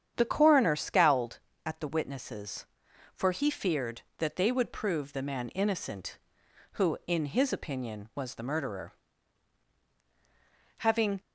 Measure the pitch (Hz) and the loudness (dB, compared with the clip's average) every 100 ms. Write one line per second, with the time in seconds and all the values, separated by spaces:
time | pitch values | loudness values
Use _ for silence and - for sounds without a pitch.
0 | _ - 233 - 311 285 196 151 - 190 | _ -2 -2 6 8 8 6 0 0 4
1 | 160 135 120 - _ _ 160 - 147 156 | 6 4 0 -10 _ _ -10 -6 -4 -2
2 | - 135 - 107 104 - - _ _ - | -4 -8 -8 -10 -8 -12 -16 _ _ -20
3 | - - 185 175 294 - 196 151 120 117 | -20 -2 0 2 -2 0 -2 0 -2 -8
4 | _ - 156 - 196 254 233 - 214 165 | _ -4 -4 0 0 0 -2 -2 -2 -2
5 | 139 139 139 135 123 - 208 185 - 98 | -4 -6 -4 -4 -6 -2 -2 -2 -6 -8
6 | - - _ _ _ _ - - 185 131 | -10 -14 _ _ _ _ -18 0 0 0
7 | - 170 147 180 269 190 - 131 120 107 | -2 -2 0 0 0 -2 -4 -6 -6 -8
8 | 101 - 127 - 120 156 135 98 87 _ | -8 -8 -8 -6 -4 -4 -4 -8 -10 _
9 | _ _ _ _ _ _ _ _ _ _ | _ _ _ _ _ _ _ _ _ _
10 | _ _ _ _ _ _ _ _ 226 220 | _ _ _ _ _ _ _ _ 0 2
11 | 214 196 _ | 0 -2 _